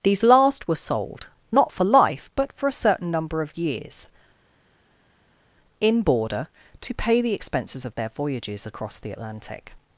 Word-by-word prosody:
These 200 +1 +3
last 265 +3 +6
were - - 0
sold, - - -2 0.2
not - - +3
for - - -2
life, - - +3
but 275 0 -2
for 280 - -4
a 280 - -1
certain 190 -8 +3
number 160 -1 -3
of 155 +1 -10
years, 165 -4 +1 1.7
in 225 +2 +2
border 120 - -1 0.3
to 250 - -3
pay 230 +1 +1
the 240 -3 -2
expenses 130 -7 0
of 120 - -10
their 110 -1 -6
voyages 115 -6 -4
across 110 - -5
the - - -11
Atlantic. 110 -1 -11
165 Hz, 155 wpm, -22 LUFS, -, 1.7 s, last